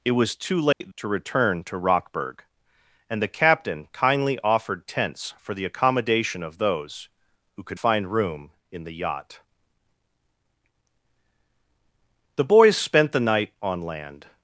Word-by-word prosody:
It 125 - +1
was 120 -2 +1
too 185 -2 -3
late 145 -10 0
to 110 - -8
return 90 -3 -1
to 95 - -8
Rockburg, 90 -1 -2 0.7
and 110 -1 -5
the 105 - 0
captain 160 - +2
kindly 135 0 +1
offered 110 +1 -1
tents - - -4
for 105 - -8
the 95 -1 -7
accommodation 115 -2 0
of 80 0 -11
those 75 0 -3 0.5
who - - -14
could - - -12
find 105 -4 0
room 80 -10 -3 0.2
in 85 -2 -13
the 80 - -12
yacht. 90 +2 -7 3.0
The 145 - +2
boys 215 - +8
spent 150 -1 +3
the 140 - +1
night 110 -3 +1
on 95 -3 -4
land. 75 -3 -11
105 Hz, 135 wpm, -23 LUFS, 90-130 Hz, 3.0 s, boys